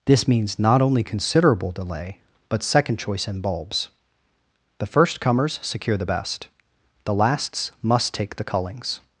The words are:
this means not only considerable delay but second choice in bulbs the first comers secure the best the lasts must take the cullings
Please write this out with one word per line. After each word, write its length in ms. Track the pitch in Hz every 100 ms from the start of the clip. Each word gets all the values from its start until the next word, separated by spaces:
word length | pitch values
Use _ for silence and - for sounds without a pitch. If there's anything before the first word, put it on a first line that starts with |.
this 220 | - 135 -
means 300 | 117 104 -
not 240 | 110 131
only 220 | 135 127
considerable 680 | 107 107 - 160 170 98 92
delay 480 | 92 90 85 90 - _ _ _
but 140 | 110
second 340 | - 147 143 110
choice 300 | - 98 -
in 140 | 95
bulbs 480 | 98 85 78 - - _ _ _ _ _ _ _ _ _
the 80 | -
first 320 | - 170 -
comers 400 | 127 123 151 -
secure 360 | - 107 - 101
the 80 |
best 420 | 95 87 - - - _ _ _ _ _
the 80 | -
lasts 580 | 104 110 143 - - - _
must 320 | 113 120 -
take 240 | - 101 -
the 60 |
cullings 580 | 107 95 90 120 - - _ _